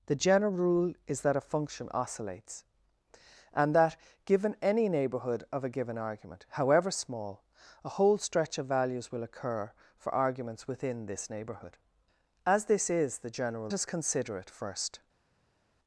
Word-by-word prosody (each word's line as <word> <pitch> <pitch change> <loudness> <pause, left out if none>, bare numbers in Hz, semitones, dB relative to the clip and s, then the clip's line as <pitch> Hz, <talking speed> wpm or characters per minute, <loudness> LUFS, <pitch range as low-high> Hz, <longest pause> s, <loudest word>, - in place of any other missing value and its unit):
The 145 - +2
general 195 +7 +5
rule 175 -1 +3
is 145 -4 -3
that 140 -1 +3
a - - -1
function 150 -6 -4
oscillates, 110 -7 -6 0.9
and 145 +1 +3
that, 165 -1 +6 0.3
given 205 +2 +3
any 210 +3 +4
neighbourhood 125 -6 -1
of 140 -1 -3
a 135 - -2
given 120 -2 -4
argument, 110 -1 -8
however 170 +8 +5
small, 105 - -5 0.4
a - - -7
whole 200 +1 +5
stretch 165 -4 0
of 155 - -3
values 130 -3 -1
will 120 -2 -5
occur 115 -3 -6 0.2
for - - -6
arguments 130 -4 -1
within 125 -3 -5
this 100 -1 -7
neighbourhood. 105 -5 -11 0.7
As 200 +3 +5
this 205 -3 +3
is 160 -9 +1
the 120 - -9
general 115 -2 -4
us 190 -2 +1
consider 170 -6 -1
it - - -16
first. - - -6
135 Hz, 150 wpm, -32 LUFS, 115-175 Hz, 0.9 s, that